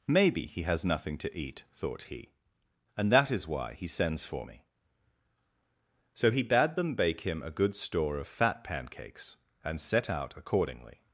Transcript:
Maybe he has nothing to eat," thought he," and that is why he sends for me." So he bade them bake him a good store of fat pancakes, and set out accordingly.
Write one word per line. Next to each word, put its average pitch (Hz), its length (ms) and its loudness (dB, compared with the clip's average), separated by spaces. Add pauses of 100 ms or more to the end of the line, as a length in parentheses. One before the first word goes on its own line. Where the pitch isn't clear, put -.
Maybe 143 380 4
he - 180 -6
has 85 200 2
nothing 78 360 0
to - 180 -6
eat," - 260 -8 (100)
thought - 300 -6
he," - 280 -14 (680)
and 104 140 2
that 139 200 6
is 87 160 -2
why 65 260 -4
he - 160 -8
sends 80 380 0
for 64 200 -6
me." 57 180 -16 (1500)
So 117 180 4
he 131 120 2
bade 127 340 4
them 170 200 -2
bake 85 260 2
him 80 220 -4
a 78 80 -8
good 101 240 2
store 76 440 -2
of 69 80 -6
fat - 360 0
pancakes, - 760 -12 (280)
and 80 160 -4
set - 300 0
out 71 260 -4
accordingly. 64 640 -2 (140)